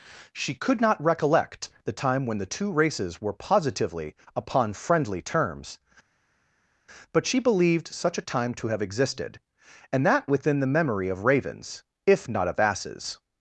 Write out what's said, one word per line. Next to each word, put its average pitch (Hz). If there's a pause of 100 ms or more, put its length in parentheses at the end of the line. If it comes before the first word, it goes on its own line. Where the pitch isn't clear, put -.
(320)
She -
could 254
not 220
recollect 156 (160)
the 113
time 135
when 110
the 95
two 202
races 147
were 104
positively 101 (200)
upon 113
friendly 110
terms, 87 (1400)
but 160
she 254
believed 175
such -
a -
time 120
to -
have 107
existed, 104 (520)
and 131
that 196
within 143
the 135
memory 127
of 92
ravens, 90 (240)
if 196
not 98
of 87
asses. 95 (220)